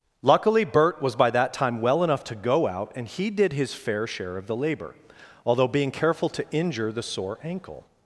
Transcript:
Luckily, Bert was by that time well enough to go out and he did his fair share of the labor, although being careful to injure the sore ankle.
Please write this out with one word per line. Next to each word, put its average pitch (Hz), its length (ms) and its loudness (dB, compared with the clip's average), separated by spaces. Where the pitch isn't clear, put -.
Luckily, 190 400 6
Bert 156 380 2
was 131 140 0
by 120 160 4
that 123 220 2
time 120 280 -2
well 135 220 2
enough 156 220 0
to 120 100 -10
go 123 320 0
out 95 280 -6
and 120 120 -8
he 190 220 -4
did 196 240 2
his 139 200 -2
fair 107 320 -4
share 92 320 -8
of 95 100 -10
the 113 80 -2
labor, 131 400 -6
although 123 220 4
being 139 240 0
careful 160 380 0
to - 220 -6
injure 143 400 -2
the 113 120 -6
sore 98 400 -6
ankle. 156 440 -12